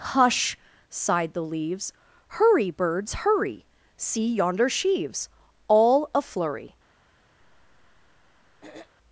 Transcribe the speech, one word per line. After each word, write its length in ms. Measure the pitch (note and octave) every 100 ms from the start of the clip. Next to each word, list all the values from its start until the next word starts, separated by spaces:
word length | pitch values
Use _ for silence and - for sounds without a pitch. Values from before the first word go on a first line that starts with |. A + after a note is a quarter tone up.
| -
"Hush!" 420 | C4+ B3 - - - _ _ _
sighed 440 | - - F3 E3
the 100 | F3
leaves; 500 | D#3 D#3+ D#3 F#3 - _ _ _
"Hurry, 460 | _ - A4 F#4 F#3+
birds, 500 | D#3+ F3 E3+ G#3 -
hurry! 460 | G4+ G#4 E3 G#2+ _ _ _
See 380 | _ - A3+ A3+
yonder 340 | A3+ F3 F#3 B3+
sheaves 640 | - F#4+ F4+ D3 - - _ _ _ -
All 420 | G#3+ A#3 C4+ D4+
a 80 | C#4
flurry." 520 | - G3 D#3+ A#2+ A#2+ _ _ _ _ _ _ _ _ _ _ _ _ _ _ _ _ _ _ _ D4+ D#4 - _ _